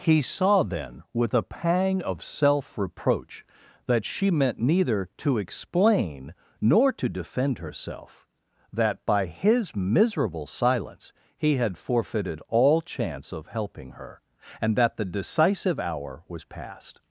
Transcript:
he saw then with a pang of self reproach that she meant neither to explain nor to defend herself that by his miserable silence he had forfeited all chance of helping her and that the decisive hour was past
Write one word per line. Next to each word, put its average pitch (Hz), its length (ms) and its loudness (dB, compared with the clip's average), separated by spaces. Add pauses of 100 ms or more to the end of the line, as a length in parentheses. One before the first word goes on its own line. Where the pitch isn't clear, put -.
he 160 200 4
saw 190 400 2
then 76 400 -6 (100)
with 117 220 0
a 110 80 4
pang 185 580 0
of 95 220 -4
self 143 520 0
reproach - 720 -2 (400)
that 120 180 2
she - 280 -2
meant 143 260 0
neither 127 600 2
to 135 200 0
explain 98 960 0 (260)
nor 202 340 4
to - 140 -4
defend 117 520 -2
herself - 680 -10 (480)
that 110 320 0
by 101 220 2
his 208 480 0
miserable 101 720 0
silence 120 680 -2 (240)
he 151 200 2
had 110 200 0
forfeited 104 720 -2
all 139 340 4
chance 80 500 -6
of 80 140 -8
helping 78 460 -8
her 65 300 -14 (380)
and 110 160 2
that 120 220 2
the 107 80 -2
decisive 156 720 0
hour 78 480 -6
was 85 180 -10
past - 540 -14 (120)